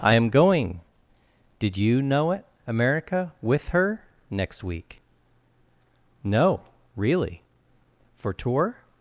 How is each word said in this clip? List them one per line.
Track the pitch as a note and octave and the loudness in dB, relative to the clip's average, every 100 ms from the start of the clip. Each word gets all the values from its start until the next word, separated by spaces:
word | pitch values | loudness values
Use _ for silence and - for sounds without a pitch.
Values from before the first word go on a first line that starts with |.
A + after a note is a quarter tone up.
I | G2+ | 4
am | A2+ A#2 | 4 4
going, | C3 F3+ F3+ A2 F2 _ _ _ _ _ _ _ _ | 4 6 4 0 -8 _ _ _ _ _ _ _ _
did | G#2 F#2+ | -4 0
you | G#2+ B2 | 2 2
know | C#3 C#3 D#3+ | 2 0 0
it, | F#3+ - _ - | -4 -8 _ -6
America | A2+ B2 D3+ - F#3 F3 _ | -2 0 -2 -4 -6 -6 _
with | A2+ C#3+ - | -2 -2 0
her | F3 G3 A3 _ _ _ | 0 0 -4 _ _ _
next | G2 F#2 - | -6 -6 -6
week." | F#2+ E2 - - _ _ _ _ _ _ _ _ _ _ _ _ | -10 -10 -12 -20 _ _ _ _ _ _ _ _ _ _ _ _
"No; | G2+ G#2+ F3 - - _ _ | -2 2 2 0 -8 _ _
really; | - G#2+ F3+ F#2 E2+ _ _ _ _ _ _ _ | -4 -2 0 -4 -8 _ _ _ _ _ _ _
for | _ G#2 | _ -8
tour?" | F#2+ B2 C3 G3 - _ _ | -6 -4 -2 -2 -6 _ _